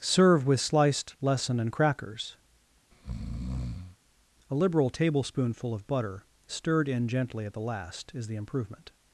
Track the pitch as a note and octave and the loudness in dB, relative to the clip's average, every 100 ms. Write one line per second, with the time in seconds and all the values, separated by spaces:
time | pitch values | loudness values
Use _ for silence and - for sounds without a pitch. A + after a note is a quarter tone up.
0 | - - F#3 E3+ C3 C3 - D3+ D3 C3+ | 0 6 8 8 6 2 4 4 4 2
1 | - - C3+ C3+ - A#2+ A2+ - D3+ C3+ | -6 -4 0 0 0 0 0 2 2 2
2 | G2 A2+ - - _ _ _ _ _ _ | -8 -12 -12 -14 _ _ _ _ _ _
3 | - A#1 A1+ A#1 B1 B1+ B1 A#1 F2+ - | -10 -8 -8 -8 -6 -6 -6 -8 -12 -20
4 | _ _ _ _ _ C3+ F#3 D#3+ C3 - | _ _ _ _ _ 0 2 4 2 2
5 | E3 C#3+ B2+ - B2 A2+ B2 A2 - C3+ | 2 2 0 -2 -2 -2 -6 -6 -4 -4
6 | G#2+ F#2+ _ _ - - E3 D#3+ C#3+ B2 | -4 -8 _ _ -14 -6 0 0 2 0
7 | A#2+ B2+ B2+ A2+ G#2+ A2 A2+ A2 E2+ - | 0 -2 -2 -6 -8 -6 -6 -6 -8 -14
8 | - C3+ A2 G#2+ G#2 C#3 A2+ - - _ | -14 -12 -8 -8 -6 -6 -6 -10 -20 _
9 | _ | _